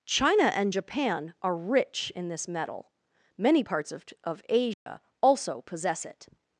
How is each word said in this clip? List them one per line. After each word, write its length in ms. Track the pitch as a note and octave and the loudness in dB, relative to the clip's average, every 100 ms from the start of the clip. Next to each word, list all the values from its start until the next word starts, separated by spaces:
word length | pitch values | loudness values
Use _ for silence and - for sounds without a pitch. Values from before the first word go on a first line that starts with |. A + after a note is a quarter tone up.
China 400 | - - C#4+ G#4+ | -4 0 4 6
and 280 | C4 - G3+ | 4 2 0
Japan 640 | F#3+ - C#4 B3+ E3 D#3+ - | -2 -4 -2 -2 -2 -6 -6
are 140 | F#3 E3+ | -4 -2
rich 560 | F3 C4 - - - - | 2 2 2 -6 -8 -8
in 140 | F3 | -6
this 180 | D#3+ - | -6 -6
metal; 440 | E3+ D#3 G#2+ - _ _ _ _ - | -6 -6 -8 -14 _ _ _ _ 0
many 280 | A3 D#4+ | 4 4
parts 280 | A3+ D#3+ D3 | 2 -4 -4
of 140 | C#3+ - - | -12 -16 -10
of 200 | E3+ E3+ - | -8 -8 0
Asia 540 | A#3 B3 G3+ - - _ _ | 0 2 -6 -12 -16 _ _
also 400 | C4 C#4 - B2+ | 4 4 -2 -8
possess 420 | - D#3+ F3 D#3+ | -10 -6 -4 -4
it. 240 | - - - _ _ | -8 -16 -20 _ _